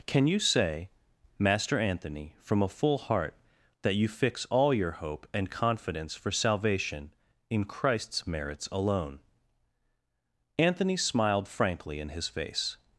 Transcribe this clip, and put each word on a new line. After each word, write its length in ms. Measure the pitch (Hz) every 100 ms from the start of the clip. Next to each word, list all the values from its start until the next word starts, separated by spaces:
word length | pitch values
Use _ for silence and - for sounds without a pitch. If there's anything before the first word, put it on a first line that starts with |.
"Can 200 | - 143
you 140 | 143 202
say, 500 | - 131 90 78 95 _ _ _ _ -
Master 420 | 101 101 - 135
Anthony, 560 | 107 90 80 76 76 -
from 220 | - 104
a 80 | 98
full 280 | - 151 139
heart, 380 | - 107 76 - _ _ _ _
that 120 | 107
you 120 | 101 110
fix 380 | - 127 - -
all 240 | 123 143
your 180 | 123 87
hope 360 | 80 80 73 -
and 180 | 104 92
confidence 640 | - 117 113 - 80 80 -
for 160 | 104
salvation 840 | 95 117 107 107 98 - 73 73 _ _ _ _
in 160 | 110 101
Christ's 600 | - 139 113 - - -
merits 420 | 78 73 73 -
alone?" 480 | 98 101 98 73 69 _ _ _ _ _ _ _ _ _ _ _ _ _ -
Anthony 380 | 170 180 190 185
smiled 540 | - 120 107 101 98
frankly 500 | - 104 85 - 76
in 100 | 76
his 200 | 78 -
face. 480 | - 76 - - - _